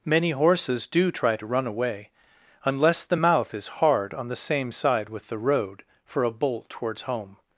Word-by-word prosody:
Many 165 +1 +2
horses 150 -5 +3
do 175 +1 +2
try 115 -8 +1
to 110 0 -11
run 125 +3 -1
away 110 -2 -4 0.6
unless 145 +5 +3
the 175 - +1
mouth 170 -4 +3
is 105 -2 -7
hard 140 -11 +3
on 130 -2 -7
the 125 - -5
same 135 -4 0
side 110 -1 +1
with 110 -1 -11
the 115 - -6
road 110 -5 -1 0.2
for - - -2
a 120 - +1
bolt 115 0 -4
towards 115 -2 -5
home. 105 -6 -7
125 Hz, 190 wpm, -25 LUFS, 110-155 Hz, 0.6 s, horses